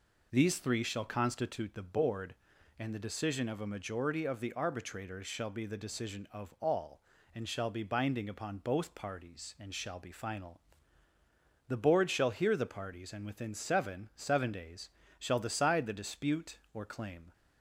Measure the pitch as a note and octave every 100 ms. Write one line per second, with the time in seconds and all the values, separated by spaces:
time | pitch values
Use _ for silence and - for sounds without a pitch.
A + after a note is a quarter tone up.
0 | _ _ _ A#2+ F3 - C3 A#2 A#2 A#2
1 | G#2+ B2 A#2+ - A#2+ - G#2+ - F#2 C#3+
2 | D3+ G2 F#2 - _ _ - - A2 G#2+
3 | G#2 - D#3 C3+ A#2 G#2 G#2+ G2+ F#2 A2+
4 | C#3+ D#3 D3+ A#2+ A#2 A#2 E3 D3 - G2
5 | F#2+ F#2 F#2+ - A2 G#2 G#2+ G#2 G#2 -
6 | A2+ G2+ G2 G#2 G2+ - D#3+ A#2+ D2+ C#2
7 | _ _ _ A#2 A2+ - A#2 A2 G#2 A#2
8 | C3+ B2 G#2 G2+ G#2+ G2 A#2+ C#3+ E3+ -
9 | G#2 F#2 F2 E2 - - G2 F#2 G#2 F2+
10 | F2 - A2+ G#2+ F2 E2 _ _ _ _
11 | _ _ _ _ _ _ - B2 C#3 F3+
12 | F#3 - B2+ G2+ G3 G#3 A2+ - G2 F2
13 | F#2 G#2 G#2 G2+ A2+ G#2 - F#3 A#2 F#2
14 | A2+ - - C#3+ B2 G2 E2 F2 - _
15 | - - - B2 A2 - C#3+ E3+ A2+ G#2
16 | G2+ - C#3+ D#3 E3 - _ A2+ G#2 -
17 | G#2+ E2+ E2 _ _ _